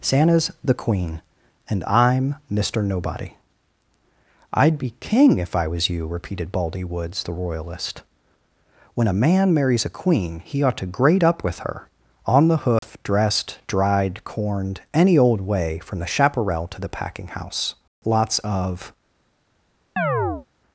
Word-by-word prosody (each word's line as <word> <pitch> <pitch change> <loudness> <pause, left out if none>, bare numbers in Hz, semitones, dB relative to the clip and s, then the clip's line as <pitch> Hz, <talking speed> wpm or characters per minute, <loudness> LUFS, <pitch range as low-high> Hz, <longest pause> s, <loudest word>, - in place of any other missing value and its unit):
Santa's 165 +4 +4
the 130 - +3
'queen'; 90 -10 -3 0.5
and 100 -5 -2
I'm 125 - +3
Mister 105 +2 -1
Nobody." 95 -4 -4 1.2
"I'd 155 -1 +4
be 125 -4 -6
king 275 +6 +5
if 90 -1 -5
I 85 -3 +1
was 85 +2 0
you," 85 -2 -4
repeated 85 +1 -7
Baldy 90 0 -3
Woods, 85 +1 -5
the 85 - -7
royalist. 85 -1 -6 0.9
"When 120 -2 +2
a 95 -1 0
man 180 - +4
marries 130 -6 +2
a - - -6
queen 95 - 0
he 140 - -3
ought 130 -3 +2
to 95 - -5
grade 145 - +3
up 165 +1 +3
with 85 -2 -3
her, - - -8 0.4
on 140 +6 +6
the 160 -4 +2
hoof, 115 -3 0
dressed, 105 +2 +1
dried, 100 0 0
corned, 100 -3 -4
any 170 +1 +6
old 120 -5 +4
way 95 -5 -2
from 95 0 -8
the 85 - -6
chaparral 105 - +1
to 100 - -12
the - - -6
packing - - -9
house. - - -4 0.3
Lots 110 0 +2
of 95 -3 -5
105 Hz, 145 wpm, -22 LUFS, 90-135 Hz, 1.2 s, on